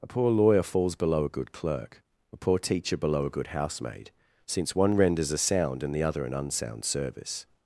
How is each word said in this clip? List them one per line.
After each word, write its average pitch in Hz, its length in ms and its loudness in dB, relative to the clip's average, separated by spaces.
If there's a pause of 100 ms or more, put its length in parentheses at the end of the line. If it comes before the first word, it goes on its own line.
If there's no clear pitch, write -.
A - 40 -16
poor 123 240 2
lawyer 107 320 6
falls 90 320 0
below 80 300 2
a 71 40 -4
good 69 220 -6
clerk, 71 500 -6 (320)
a - 40 -18
poor 92 200 0
teacher 90 400 -2
below 73 300 0
a - 20 -4
good 67 180 -6
housemaid, 60 600 -6 (380)
since - 280 -4
one 98 200 4
renders 85 360 4
a 76 60 0
sound 69 460 0
and 71 100 -4
the 78 100 0
other 76 220 -2
an 62 80 -6
unsound 64 520 -6
service. - 600 -6 (200)